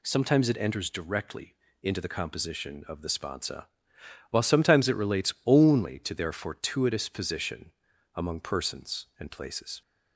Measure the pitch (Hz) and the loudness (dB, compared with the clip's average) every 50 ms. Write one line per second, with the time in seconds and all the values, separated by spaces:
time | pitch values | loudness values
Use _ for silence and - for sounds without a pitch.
0 | _ - - 135 135 - 147 139 127 117 120 - 107 104 107 104 90 - - 92 | _ 0 0 0 2 4 4 4 4 2 0 0 0 -2 -2 -2 -6 -6 -8 -10
1 | 85 82 104 101 - - - - - - _ _ _ _ _ _ - 95 98 92 | -8 -4 -4 -4 -4 -6 -14 -14 -14 -14 _ _ _ _ _ _ -4 -2 -2 -2
2 | 85 85 - - 87 78 - 80 - 82 78 - - 71 71 73 - - 78 76 | -4 -6 -6 -6 -6 -4 -4 -4 -4 -4 -6 -8 -10 -10 -12 -12 -12 -12 -14 -10
3 | 78 78 - - - 71 67 69 - - - - - _ _ _ _ _ _ - | -4 -4 -4 -4 -4 -10 -10 -8 -8 -8 -10 -10 -14 _ _ _ _ _ _ -20
4 | - - - - _ _ - 113 117 - - 151 160 - 160 143 127 127 120 - | -20 -20 -20 -20 _ _ 0 2 4 6 4 4 6 6 6 6 6 2 0 0
5 | 104 101 101 95 95 - - _ _ 120 131 147 156 156 147 123 92 65 65 69 | 0 -2 -2 0 0 -2 -4 _ _ 6 8 10 10 8 8 6 2 -2 -6 -10
6 | _ - - - 85 80 80 - - 82 76 _ - - - 135 131 123 113 107 | _ -8 -4 -4 -4 -4 -4 -6 -8 -8 -8 _ -8 -4 -2 0 0 0 0 -2
7 | - - - - 92 - 85 73 - - - - - 82 _ _ _ _ _ _ | -4 -6 -6 -6 -4 -4 -4 -4 -6 -8 -10 -12 -16 -20 _ _ _ _ _ _
8 | _ _ _ 85 85 87 82 80 - - 101 90 - - - 65 - - - - | _ _ _ -6 -4 -4 -6 -8 -6 -4 -2 -2 -2 -4 -6 -8 -12 -10 -10 -10
9 | - _ _ _ - 73 - - 69 67 - - - - - - _ _ _ _ | -10 _ _ _ -14 -14 -10 -12 -12 -10 -10 -12 -10 -12 -14 -14 _ _ _ _
10 | _ _ _ | _ _ _